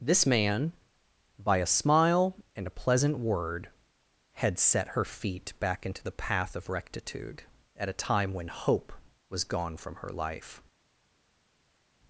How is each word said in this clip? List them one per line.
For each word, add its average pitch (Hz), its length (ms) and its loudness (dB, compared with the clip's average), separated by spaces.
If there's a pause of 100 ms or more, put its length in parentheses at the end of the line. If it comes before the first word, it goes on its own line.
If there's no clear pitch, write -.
This 139 220 4
man, 117 480 4 (640)
by 98 200 4
a 90 100 2
smile 170 680 4 (200)
and 95 100 -6
a 92 60 -6
pleasant 131 480 2
word, 90 500 -2 (640)
had 98 240 0
set - 320 2
her 107 160 -2
feet - 540 -8
back 92 260 -4
into 95 180 -8
the - 80 -6
path - 460 -4
of 92 140 -8
rectitude - 720 -8 (320)
at 98 140 -4
a - 40 -8
time 101 380 0
when 87 160 -6
hope - 460 0 (360)
was 92 140 -4
gone 87 320 -4
from 82 200 -10
her - 140 -10
life. - 520 -6 (1500)